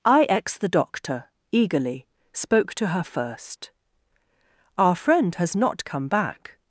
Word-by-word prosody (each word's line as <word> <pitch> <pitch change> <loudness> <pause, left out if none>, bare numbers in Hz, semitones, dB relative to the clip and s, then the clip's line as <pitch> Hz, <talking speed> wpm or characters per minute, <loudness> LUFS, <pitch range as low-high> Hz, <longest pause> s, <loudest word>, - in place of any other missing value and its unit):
I 265 +7 +7
X - - 0
THE - - -2
Doctor, - - -2 0.3
eagerly, 140 - 0 0.3
spoke 225 -1 +1
to 220 - -2
her 180 0 -1
first." 120 -5 -8 1.1
Our 180 -2 +5
friend 285 - +3
has 175 0 -2
not 255 +6 0
come 135 -1 -5
back 210 +9 -2
180 Hz, 135 wpm, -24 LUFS, 140-225 Hz, 1.1 s, I